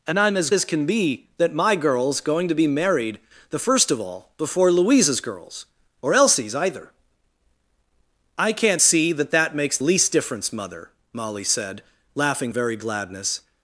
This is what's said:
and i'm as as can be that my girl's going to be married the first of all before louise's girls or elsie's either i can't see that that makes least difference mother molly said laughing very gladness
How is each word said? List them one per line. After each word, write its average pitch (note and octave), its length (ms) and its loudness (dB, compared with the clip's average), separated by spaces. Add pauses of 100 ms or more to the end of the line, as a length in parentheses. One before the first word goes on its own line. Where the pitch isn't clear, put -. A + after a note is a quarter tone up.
and E3 120 0
i'm G#3 160 4
as E3+ 180 0
as F#3 100 0
can D3+ 220 -2
be F3 400 -2 (120)
that E3 160 0
my G3 220 2
girl's C#3 440 0
going E3 280 -2
to E3 60 0
be D#3 140 2
married C#3+ 500 0 (320)
the D3+ 80 -6
first C4 320 2
of B2+ 100 0
all F#2 380 -10
before F3+ 340 2
louise's F3+ 480 4
girls - 460 -12 (340)
or C#3+ 140 0
elsie's D3+ 400 2
either C#3 380 -6 (1500)
i G#3 140 0
can't G#3 300 2
see E3 320 4
that D3 200 -2
that D#3+ 240 2
makes D3 240 -2
least E3+ 320 2
difference C3 400 -2
mother F2+ 380 -10 (220)
molly G#2+ 320 -8
said G2 380 -4 (320)
laughing C#3 380 -2
very A#2 280 -2
gladness G2+ 640 -6 (240)